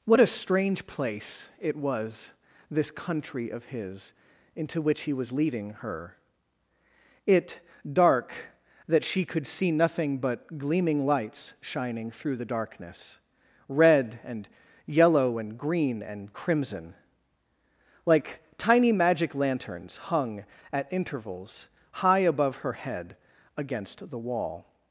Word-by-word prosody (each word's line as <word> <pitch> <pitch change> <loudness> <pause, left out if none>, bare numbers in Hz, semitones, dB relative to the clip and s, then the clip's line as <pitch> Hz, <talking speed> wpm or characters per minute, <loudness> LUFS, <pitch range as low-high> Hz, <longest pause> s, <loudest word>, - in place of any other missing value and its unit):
What 225 +2 +7
a 240 - +10
strange 195 -4 0
place 110 -7 -6
it 155 -3 -2
was, 110 -7 -4 0.4
this 155 0 +1
country 150 -8 -5
of 120 - -9
his 95 -7 -10 0.4
into 160 +1 -4
which 150 -1 +1
he 150 - -2
was 130 -3 -4
leading 125 -8 -1
her! 85 +3 -9 1.1
It 185 -3 +4 0.3
dark 170 -6 +3 0.3
that 160 -1 +4
she 185 -1 0
could 160 -3 -4
see 185 -2 0
nothing 155 -3 +1
but 130 +5 -4
gleaming 150 0 +1
lights 135 -7 -1
shining 115 -2 -5
through 130 +3 -4
the 120 - -6
darkness, 110 -7 -8 0.5
red 135 -6 +6
and 110 -5 -9 0.4
yellow 150 -7 +6
and 110 0 -7
green 145 -5 -1
and 105 -1 -11
crimson, 135 - -3 1.1
like 160 -2 +3 0.2
tiny 235 +1 +6
magic 170 -4 +3
lanterns 130 -11 -3
hung 115 - -2 0.3
at 140 +5 -3
intervals 110 - -6 0.2
high 190 0 +4
above 145 -6 +2
her - - -4
head - - -8 0.4
against 130 -8 -6
the 120 - -7
wall. 120 0 -6
140 Hz, 125 wpm, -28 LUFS, 115-165 Hz, 1.1 s, a